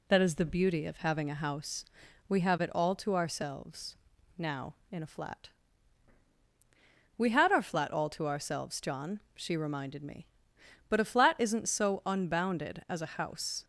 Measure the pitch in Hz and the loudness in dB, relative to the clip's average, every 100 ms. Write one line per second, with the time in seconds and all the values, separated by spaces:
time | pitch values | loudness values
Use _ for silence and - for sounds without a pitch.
0 | _ 190 185 156 165 175 190 165 160 - | _ 4 6 2 -2 2 2 2 -4 -4
1 | 165 156 143 147 151 143 - - - - | -2 0 -2 -4 -4 -4 -6 -10 -12 -20
2 | - - _ 196 180 175 175 175 170 202 | -20 -20 _ 2 4 2 2 2 0 0
3 | 220 185 170 - 147 135 - - - - | 0 0 0 -2 -6 -8 -12 -12 -14 -14
4 | _ _ _ - 160 139 123 - _ 175 | _ _ _ -6 -4 -4 -8 -12 _ -10
5 | 156 - 151 - - _ _ _ _ _ | -8 -8 -10 -10 -16 _ _ _ _ _
6 | _ _ _ _ _ _ _ _ _ _ | _ _ _ _ _ _ _ _ _ _
7 | _ - 233 240 359 370 - 160 143 156 | _ -2 4 6 6 4 2 -2 0 0
8 | 151 - 151 143 - 143 131 - - 135 | -2 -2 -2 -2 -2 -4 -4 -6 -6 -4
9 | 151 208 _ - - 165 151 143 139 143 | -6 -8 _ -14 -4 -2 -2 -4 -6 -10
10 | 143 - - _ _ _ - - _ 214 | -12 -14 -18 _ _ _ -20 -20 _ 2
11 | 220 247 269 - 226 226 - - 202 196 | 4 6 6 6 2 2 0 2 2 2
12 | - 190 175 165 190 170 147 - - 175 | 0 -2 0 0 0 -2 -4 -10 -6 -6
13 | 160 - 160 - - - | -6 -6 -6 -6 -6 -6